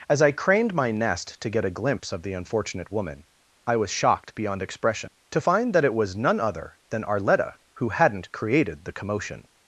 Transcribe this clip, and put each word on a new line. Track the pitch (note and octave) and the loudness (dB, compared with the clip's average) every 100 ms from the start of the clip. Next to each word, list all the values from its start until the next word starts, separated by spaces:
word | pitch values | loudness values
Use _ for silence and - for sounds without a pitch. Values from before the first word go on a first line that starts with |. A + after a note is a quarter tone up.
| - | 2
As | C#3+ | 4
I | D3 | 4
craned | C#3+ - G3+ A#3 | 4 2 4 4
my | E3+ B2 | 0 0
nest | G#2+ A2+ - - - | 0 0 -2 -6 -8
to | A#2 | -2
get | A2 | -2
a | G2 | -2
glimpse | F2+ B2 C3 - | -2 -2 -2 -6
of | G2 | -8
the | F#2+ | -6
unfortunate | F#2 F2+ A2 G2+ F#2+ E2+ | -6 -4 -4 -4 -8 -6
woman, | G#2 F2+ C#2+ - _ _ _ - | -6 -6 -10 -18 _ _ _ -2
I | |
was | A#2 G2+ | 0 0
shocked | - C3 F#2+ - | 2 2 2 -2
beyond | - G#2 G2 | -8 -6 -4
expression | F#2+ - A#2 G#2+ G#2+ _ _ | -8 -2 -2 -2 -10 _ _
to | E3 | 0
find | F3 F#3+ B3 | 2 2 4
that | F3+ | 4
it | C#3 | 4
was | A2+ G2+ | 2 0
none | F#2+ C#3 G#3+ | 2 0 2
other | A2 E2 D#2 _ _ | 0 -4 -12 _ _
than | A2+ | -6
Arletta | F#2 G#2 G#2 F#3 - - _ | -2 0 2 2 2 -8 _
who | - A#2+ | -6 -4
hadn't | - E3 G2 - | 4 4 2 -10
created | - A2 C#3+ G#2 D2+ | -6 0 2 2 -4
the | - | -12
commotion. | - G2 G#2 - A#1+ _ _ | -8 -6 -6 -6 -12 _ _